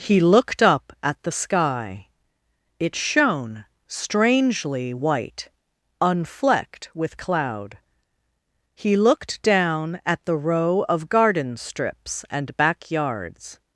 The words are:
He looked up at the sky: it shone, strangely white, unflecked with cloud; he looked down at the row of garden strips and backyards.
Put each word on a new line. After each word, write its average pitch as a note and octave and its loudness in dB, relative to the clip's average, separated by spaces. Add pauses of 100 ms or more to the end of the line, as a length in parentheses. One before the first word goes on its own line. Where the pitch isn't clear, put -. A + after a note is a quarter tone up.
He G3+ 4
looked F3+ 4
up E3+ 2 (100)
at D3 -4
the E3+ -6
sky: B2 -4 (720)
it D#3+ -4
shone, C3+ -2 (220)
strangely G#3 0
white, C3+ -2 (520)
unflecked F3+ -2
with D#3+ -6
cloud; B2 -4 (960)
he G3+ 0
looked - 2
down E3+ 0
at E3 -2
the E3+ 0
row E3 0
of D#3+ -2
garden F3+ 2
strips - -10
and C#3+ -8
backyards. D3 -4 (160)